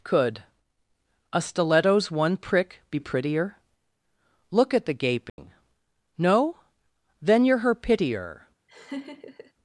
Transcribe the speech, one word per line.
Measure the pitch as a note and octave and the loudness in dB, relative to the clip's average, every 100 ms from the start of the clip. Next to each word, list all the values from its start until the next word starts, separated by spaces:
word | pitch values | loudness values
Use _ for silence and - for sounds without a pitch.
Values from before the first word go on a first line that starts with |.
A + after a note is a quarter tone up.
Could | - E3+ B2 A2 - _ _ _ _ _ _ _ _ | 0 0 0 -4 -20 _ _ _ _ _ _ _ _
a | E3+ | -4
stiletto's | - - E3 D#3+ F#3 G3+ - | -4 -2 2 4 4 2 0
one | D#3 D#3 | -2 0
prick | F#3+ - F#3 F#3 - _ | -2 0 0 0 -10 _
be | D3 | -8
prettier? | - C3 C#3+ D3+ F#3+ - _ _ _ _ _ _ _ _ _ | -4 -4 -2 -4 -4 -8 _ _ _ _ _ _ _ _ _
Look | G3+ B3+ | 0 2
at | A#3+ | 0
the | - | -2
gaping. | C3+ B2+ A#2+ - - - _ _ _ _ _ _ - | -4 -2 -2 -6 -20 -20 _ _ _ _ _ _ -4
No? | F3 G#3 D4+ - _ _ _ _ _ _ | 2 2 0 -6 _ _ _ _ _ _
then | D#3 A3+ | 2 4
you're | B3+ C4 | 4 2
her | A#3+ | 0
pitier! | A#3 - A#3 D#3 G#2+ F2 D2+ _ _ _ - - C#4 C#4 C#4+ - - - _ | -2 -2 0 0 -4 -10 -16 _ _ _ -20 -16 -14 -14 -20 -20 -20 -20 _